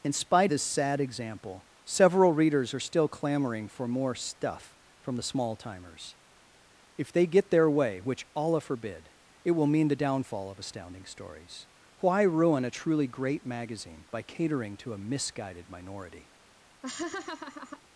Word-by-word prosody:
In 145 -1 -1
spite 180 +6 +4
this 145 -6 0
sad 140 -1 0
example, 110 -8 -7 0.2
several 185 -2 +6
readers 150 -6 +2
are 135 - -4
still 160 +1 +1
clamoring 135 -9 -3
for 125 +5 -8
more 125 0 -2
stuff - - -7 0.2
from 130 -3 -6
the 120 - -5
small 115 -4 -3
timers. 90 -9 -14 0.8
If - - -7
they 175 +1 +5
get 195 +3 +4
their 160 -3 +6
way 145 -11 +1
which 130 +4 -5
Allah 155 +1 0
forbid! 115 -7 -9 0.3
it 175 - +3
will 155 -3 +3
mean 150 +1 +3
the 145 +1 0
downfall 130 -8 -3
of 100 - -15
Astounding 90 +2 -12
Stories. - - -15 0.3
Why 185 +2 +4
ruin 165 -7 +4
a 120 - -3
truly 150 +1 -1
great 130 +4 -4
magazine 115 -10 -10
by 115 -1 -7
catering 130 -13 -4
to 115 +1 -10
a - - -11
misguided 100 -5 -6
minority? 90 0 -15
135 Hz, 150 wpm, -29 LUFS, 110-155 Hz, 0.8 s, several